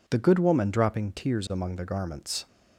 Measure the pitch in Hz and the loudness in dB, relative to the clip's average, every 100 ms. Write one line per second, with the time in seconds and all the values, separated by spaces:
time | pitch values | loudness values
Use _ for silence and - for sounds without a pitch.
0 | _ 120 170 185 175 156 101 113 110 110 | _ 2 4 4 4 4 2 2 2 0
1 | 104 - 139 117 95 95 92 92 92 98 | -6 -4 -4 -4 -2 -4 -4 -6 -4 -4
2 | 90 73 - - - _ _ | -4 -8 -8 -8 -10 _ _